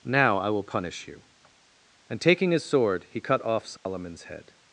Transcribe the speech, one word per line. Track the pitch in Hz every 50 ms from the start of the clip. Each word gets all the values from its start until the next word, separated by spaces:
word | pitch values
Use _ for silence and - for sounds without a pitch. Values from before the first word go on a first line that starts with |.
| _
Now | 127 127 139 135 120 101 98
I | 95 104
will | 107 104 98
punish | - - 107 90 85 - - -
you," | - - - - _ _ _ _ _ _ _ _ _ _ _ _ _ _ _ _ _
and | 120 107
taking | - 160 180 175 196 180
his | 170 156 -
sword | - - 139 117 104 92 87 - -
he | - 117
cut | - - 135 123 -
off | 113 113 107 -
Solomon's | - - - _ 95 95 92 90 87 85 80 -
head. | - 82 78 80 - _ _ _ _